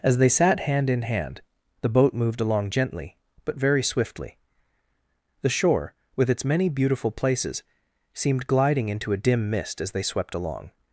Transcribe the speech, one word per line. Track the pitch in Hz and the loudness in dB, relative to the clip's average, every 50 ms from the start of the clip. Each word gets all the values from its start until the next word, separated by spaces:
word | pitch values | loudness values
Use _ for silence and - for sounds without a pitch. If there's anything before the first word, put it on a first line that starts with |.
| - | 2
As | 139 123 | 2 4
they | 123 131 127 | 6 4 4
sat | - - 170 185 - - | 6 4 4 4 2 0
hand | - - 139 143 139 127 | -2 -2 0 0 0 0
in | 127 120 117 | 0 -2 -2
hand, | 113 120 98 76 65 - - - _ _ _ _ _ _ _ | -2 -4 -4 -4 -6 -10 -16 -20 _ _ _ _ _ _ _
the | - 113 | -4 2
boat | 110 127 135 139 - | 4 6 4 4 4
moved | 117 117 117 110 117 | 0 -2 -2 0 0
along | 113 110 110 104 101 98 | -2 0 0 0 -2 -2
gently, | - 131 131 - - 85 - 87 _ _ _ _ _ - _ | -2 -2 -2 -2 -4 -10 -10 -10 _ _ _ _ _ -8 _
but | - - | -8 -4
very | 131 135 139 143 139 123 | 0 0 2 2 2 0
swiftly. | - - 135 113 - _ - 67 - _ _ _ _ _ _ _ _ _ _ _ _ _ _ _ _ _ _ _ _ _ _ - | 0 0 -2 -2 -2 _ -12 -12 -12 _ _ _ _ _ _ _ _ _ _ _ _ _ _ _ _ _ _ _ _ _ _ -2
The | 131 | 0
shore, | - - - 175 139 85 73 - _ _ _ _ _ | 0 2 2 4 4 2 0 -6 _ _ _ _ _
with | - 131 120 | 0 2 2
its | 123 - - | 0 -2 0
many | 135 151 170 190 180 | -2 0 2 0 0
beautiful | 139 131 131 135 135 - - 110 | 2 0 2 2 0 0 -2 -6
places, | - - - 131 131 120 - 82 - - _ _ _ _ _ _ _ _ _ _ _ | -4 -2 -2 0 0 -2 -4 -6 -8 -10 _ _ _ _ _ _ _ _ _ _ _
seemed | - - 143 135 127 127 | -4 -2 0 0 0 0
gliding | - 135 131 135 143 151 143 113 107 | 0 2 2 2 2 2 0 -2 -2
into | 104 107 - 107 101 | -4 -4 -2 -2 -2
a | |
dim | 98 - 123 123 117 107 104 | 0 2 2 2 2 0 0
mist | 110 101 - - - - | -2 -2 -4 -6 -8 -8
as | 80 90 | -8 -6
they | - 98 92 | -4 -6 -6
swept | - - 98 87 - - | -4 -4 -4 -4 -4 -6
along. | 87 90 80 71 50 50 92 _ _ _ _ | -6 -4 -4 -6 -8 -12 -16 _ _ _ _